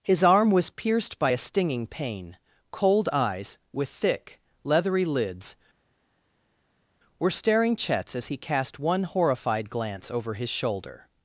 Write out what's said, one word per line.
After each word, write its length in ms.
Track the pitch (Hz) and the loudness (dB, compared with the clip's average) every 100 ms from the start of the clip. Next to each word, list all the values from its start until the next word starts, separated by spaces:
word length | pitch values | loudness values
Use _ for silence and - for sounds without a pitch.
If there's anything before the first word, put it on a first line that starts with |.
His 200 | - 180 | 2 6
arm 280 | 180 196 220 | 8 8 6
was 180 | 185 175 | 4 2
pierced 500 | - 220 226 - - | -4 0 0 -2 0
by 120 | 139 | 0
a 80 | 127 | 0
stinging 500 | - 196 175 123 113 | 0 -2 0 -2 -6
pain; 500 | - 135 101 87 87 _ _ _ | -6 -6 -6 -10 -18 _ _ _
cold 380 | - 196 208 190 | 0 2 2 0
eyes, 460 | 143 113 92 101 - _ | 0 0 -2 -10 -16 _
with 160 | 131 139 | -6 -6
thick, 520 | - 196 131 - - _ _ | -2 -2 -2 -8 -20 _ _
leathery 420 | 139 156 180 185 | 0 0 2 0
lids, 500 | 175 135 101 90 - - _ _ _ _ _ _ _ _ _ _ _ _ _ _ _ _ | 0 0 -2 -6 -16 -20 _ _ _ _ _ _ _ _ _ _ _ _ _ _ _ _
were 120 | 185 | -2
staring 460 | - 220 220 233 226 | 0 0 2 2 0
Chet's 380 | - 107 - | 0 -2 -2
as 140 | 123 - | -8 -6
he 80 | 139 | -10
cast 420 | - 143 131 - | -2 -2 -2 -4
one 260 | 147 190 | -2 0
horrified 680 | 185 190 165 127 127 110 110 | 0 2 2 2 0 -2 -2
glance 400 | 120 110 98 - | -4 -4 -6 -6
over 240 | 120 113 | -6 -4
his 160 | 104 120 | -6 -4
shoulder. 580 | - 123 98 78 60 _ _ | -2 -2 -4 -8 -16 _ _